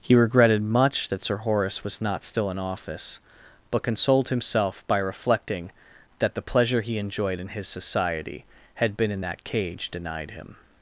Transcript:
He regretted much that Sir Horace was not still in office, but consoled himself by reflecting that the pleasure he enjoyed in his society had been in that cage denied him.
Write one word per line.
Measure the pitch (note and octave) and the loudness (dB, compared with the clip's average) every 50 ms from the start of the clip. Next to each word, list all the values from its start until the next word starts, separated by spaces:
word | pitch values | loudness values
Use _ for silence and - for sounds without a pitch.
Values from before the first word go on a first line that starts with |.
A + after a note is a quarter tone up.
He | - - B2 | 6 6 6
regretted | A#2+ A#2 A2 A#2 B2+ A#2 A2+ A2 G#2+ G#2+ | 8 8 6 8 6 8 8 6 4 2
much | G#2+ A2+ A#2+ C3 C#3 - - - - | 2 4 4 4 4 2 -2 -4 -4
that | G2+ F#2+ - | -6 -4 -2
Sir | - G#2 | -4 -4
Horace | G2 G#2+ A2+ G#2+ G#2 G2 G2 - - - | -2 0 0 2 2 2 0 -2 -4 -4
was | G#2 - - | -6 -4 -2
not | A2+ G#2 G2 - - | -2 -2 -2 -2 -4
still | - - A#2+ G#2 G2 | -2 -2 0 -2 -2
in | F#2 | -2
office, | F#2+ F#2+ F#2 F#2+ - - - D#2+ - - - - - _ - - - - - - _ _ _ | -4 -4 -4 -6 -6 -8 -10 -6 -4 -4 -4 -4 -6 _ -20 -20 -20 -20 -20 -20 _ _ _
but | - A2+ - | -2 -2 0
consoled | B2+ A2+ - - - C3+ C3+ B2 - | 0 -2 0 4 4 4 4 4 0
himself | C3 B2 - - - A2+ G2+ F#2+ - - - | -2 -2 -2 0 0 0 0 0 -4 -8 -2
by | - G#2 | 0 0
reflecting | G2+ G2 F#2+ F#2+ - - B2 A#2 A2 _ - G#2+ F2+ E2+ F#2+ _ _ - - - - - _ _ _ | 0 0 -2 -6 -4 2 2 2 2 _ -6 -6 -6 -6 -12 _ _ -20 -20 -20 -20 -20 _ _ _
that | A2 G#2 _ | -2 -2 _
the | A2+ | -4
pleasure | - - - B2 A#2+ A2+ B2 A#2 | -8 0 2 2 2 4 0 -2
he | G#2 A2+ A2+ | -2 -2 -4
enjoyed | G#2+ G#2 G2+ - - G#2 G2 F#2 F2+ | -4 -4 -4 -4 -2 -2 -2 -2 -4
in | F2+ F#2 | -6 -8
his | - G#2+ F#2+ | -8 -6 -4
society | - - F#2 - - - G#2+ F2+ F2 E2 D#2+ D#2 - - - - _ - - - _ _ | -4 -2 -2 -2 0 0 0 0 0 -2 -4 -6 -8 -10 -12 -14 _ -20 -20 -20 _ _
had | - A#2+ A2 G2+ | -2 -2 -2 2
been | - A2+ G#2 | 0 0 0
in | G2+ F#2+ | 0 -4
that | F2+ F2+ E2+ - _ | -4 -6 -8 -8 _
cage | - - A2+ G2 E2+ F2 - - - | -4 -2 -2 -2 -2 -6 -8 -10 -8
denied | - F2+ F2 E2 D#2+ D#2+ D2+ - | -8 -8 -6 -6 -6 -6 -8 -8
him. | G#2+ - - - - - _ _ _ _ | -10 -14 -14 -16 -18 -20 _ _ _ _